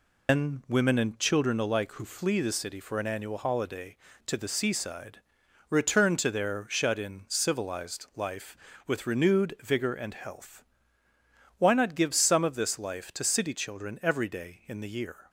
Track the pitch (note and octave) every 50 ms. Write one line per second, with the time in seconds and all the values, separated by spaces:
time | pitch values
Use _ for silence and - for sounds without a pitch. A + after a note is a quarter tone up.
0 | _ _ _ _ _ - C#3 C#3+ D3 D3 C#3 C3 - - A#2 B2+ B2 C3 B2+ A#2+
1 | A2+ A2 A2 _ - - E3+ D#3 C3+ B2+ A#2 A2+ A2 G#2 A2+ A2 G#2 - - -
2 | A2+ - - - F#3 F#3+ G#3 G3+ C#3+ A2+ G#2 - - G2+ G2 G2 - - A2 G#2+
3 | G#2+ A2 A2 G#2+ G#2 G#2+ G#2+ G2+ - C3 B2 A#2+ A2 F#2 F#2+ F2+ F2+ F#2+ G#2 _
4 | - - - _ _ - - A2 G#2+ G2 - - - G#3+ G3+ - - - E2+ F2
5 | F2 - - - _ _ _ _ _ _ _ _ _ _ D#3 D3+ D3 - - G#3+
6 | G#3 F#3+ F3 - - B2+ G#2 G#2+ G2+ G#2 G2+ G2+ G#2 - - - - A#2+ A2 G#2+
7 | G#2 G2 G2 F#2+ G2 _ - - - E3+ D#3 B2+ G#2 F#2 F2+ F2 F2 F2 - -
8 | - _ _ G#2+ G#2 F#2+ F#2 G2 - - - _ - - - - _ - C3 -
9 | - B2 A#2 B2 D3+ F#3+ G3 F#3+ G3 E3+ - - - - C#3+ B2 B2 B2 B2 -
10 | A#2+ G#2+ - - - - F#2 F#2 - - - - _ _ _ _ _ _ _ _
11 | _ _ _ _ _ _ _ _ - - _ _ F3+ F#3 A#3 B3+ B3+ F#3+ D#3 E3
12 | D#3+ D3+ - - - - F3 D#3+ E3 D#3+ C3+ A#2+ A2 - - - G#2 F#2+ F2+ F#2
13 | - - _ - C#3+ - - - G3+ D#3+ A#2+ - - - G#2 G2 G#2 G#2 A2 -
14 | - E3+ D#3 C#3 A#2+ G2+ F#2+ F2+ E2+ F2 F2 - _ - A#2+ G#2 G#2+ G#2 G#2 A#2+
15 | A#2 E2+ E2+ - - _